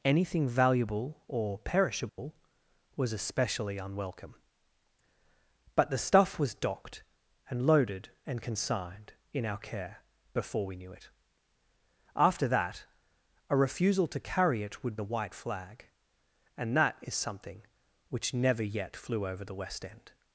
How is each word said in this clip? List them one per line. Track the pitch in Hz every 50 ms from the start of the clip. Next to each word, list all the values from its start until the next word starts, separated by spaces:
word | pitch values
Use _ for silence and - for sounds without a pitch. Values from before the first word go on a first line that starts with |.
| _
Anything | 139 139 165 185 - - 165 147
valuable | 127 120 127 127 127 131 123 120 107 - 107 117 147 156 _ _
or | - 143 120 110 104 98 -
perishable | _ - - 185 190 135 - - - 107 _ - 117 151 - _ _ _ _ _ _ _ _ _ _ _ _
was | - 131 113 110
especially | 104 - - - 143 127 110 - - 110 101 101
unwelcome. | 98 95 98 98 101 98 92 - - - 80 123 - _ _ _ _ _ _ _ _ _ _ _ _ _ _ _ _ _ _ _ _ _ _ _ _ _ - _
But | - 143 -
the | 139
stuff | 127 - - - 190 190 - - -
was | 151 120 -
docked, | - - 110 95 - _ - - - - _ _ _ _ _ _ _ _ -
and | 127 120 123
loaded, | 147 156 151 131 107 98 95 107 - _ _ _
and | - 127 117
consigned | - 123 113 104 - - 120 98 90 87 90 104 107 - - _ _ _
in | - 139 117
our | 110 101
care | 101 - - - 101 90 92 - - _ _ _ _ _ _ _
before | 151 - - - 113 101
we | 95 92
knew | 90 92 92
it. | 92 - - - _ _ _ _ _ _ _ _ _ _ _ _ _ _ _ _ _ _ _ _ _
After | - 147 180 180 - 143
that, | 117 127 110 90 90 - - - _ _ _ _ _ _ _ _ _ _ _ _ _
a | 143
refusal | 135 135 127 - - 175 196 196 190 175
to | - - 143
carry | - - - 190 185 170 127 107 104
it | 104 - - -
would | 123 107
the | 107 104 101
white | 117 113 107 95 -
flag; | - - 120 107 92 92 92 110 - - _ _ _ _ _ _ _ _ _ _ _ _ _ _
and | - 120 113 120
that | 156 151 127 - -
is | - - -
something | - - - 101 95 - 98 90 101 - _ _ _ _ _ _ _ _ _
which | 143 117 - - -
never | 123 123 131 123 113 110
yet | 101 104 104 92 - -
flew | - - - 120 107 98
over | 92 92 95 101
the | - 95
West | 95 95 - - - -
End. | 95 104 113 _ - _ _ _ _